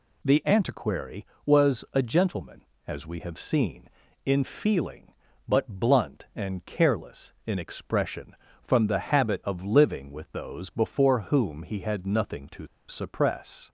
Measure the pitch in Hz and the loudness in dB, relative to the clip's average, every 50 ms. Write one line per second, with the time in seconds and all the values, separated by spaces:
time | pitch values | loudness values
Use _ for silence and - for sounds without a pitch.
0 | _ _ _ _ _ 131 143 151 _ 156 202 226 180 - - - - 110 95 78 | _ _ _ _ _ 2 2 4 _ 4 4 4 2 0 -6 -4 -2 -2 -2 -2
1 | 67 65 85 101 - _ _ _ _ 147 143 143 143 143 131 - - _ - 135 | -4 -6 -10 -12 -14 _ _ _ _ 4 6 6 6 4 2 0 -6 _ 0 0
2 | 127 113 123 165 190 214 - 98 73 65 64 - _ _ _ _ _ - 78 71 | 0 2 2 2 2 2 -2 -4 -8 -8 -18 -20 _ _ _ _ _ -8 -8 -8
3 | 71 80 85 82 - 87 82 - - - - 151 120 87 64 - - - _ _ | -6 -8 -8 -6 -6 -8 -8 -8 -6 -2 0 2 2 0 -2 -10 -20 -20 _ _
4 | _ _ _ _ _ 139 135 139 135 - - - - 208 214 175 107 73 - - | _ _ _ _ _ 0 0 0 0 -4 -6 -4 0 0 2 2 0 -2 -8 -14
5 | - - _ _ _ _ _ _ _ - - 135 - - 101 92 110 120 139 127 | -20 -20 _ _ _ _ _ _ _ 2 2 2 2 0 -6 -2 2 4 4 4
6 | 92 71 65 _ - _ _ - 101 98 95 90 _ - - - 165 147 117 82 | 4 0 -8 _ -20 _ _ -6 -4 -4 -4 -6 _ -12 0 2 2 2 2 0
7 | 80 - - - - - _ _ _ - 104 92 85 - - - - _ 110 104 | -6 -14 -18 -18 -20 -20 _ _ _ -4 -4 -4 -4 -8 -12 -14 -6 _ 0 0
8 | 95 - - - 69 - - _ _ _ - _ _ - 135 117 110 101 - - | 0 -2 -6 -10 -12 -14 -20 _ _ _ -20 _ _ 2 2 2 4 2 0 -2
9 | - - 147 143 127 107 101 90 _ 101 98 87 92 101 110 139 151 110 90 69 | 0 0 2 2 2 2 -2 -2 _ -4 -4 -4 -4 4 6 6 6 6 2 -8
10 | 69 69 69 76 78 _ - - 69 65 67 76 85 - _ 113 110 - - - | -8 -10 -10 -12 -12 _ -8 -8 -8 -6 -8 -8 -10 -8 _ -2 -2 -2 2 2
11 | 135 135 131 117 95 - 151 143 113 87 73 76 85 - 107 101 - 110 107 98 | 2 4 4 2 0 0 2 2 2 0 -4 -8 -8 -6 -6 -6 -4 -4 -4 -4
12 | 90 98 101 110 104 - - 71 69 73 - - 85 - _ _ _ - - - | -2 0 0 0 0 -2 -6 -10 -10 -14 -14 -14 -14 -14 _ _ _ -16 -10 -10
13 | 101 - - - 147 131 - - - - - - - - | -10 -10 -2 0 0 0 0 -4 -12 -16 -16 -16 -16 -16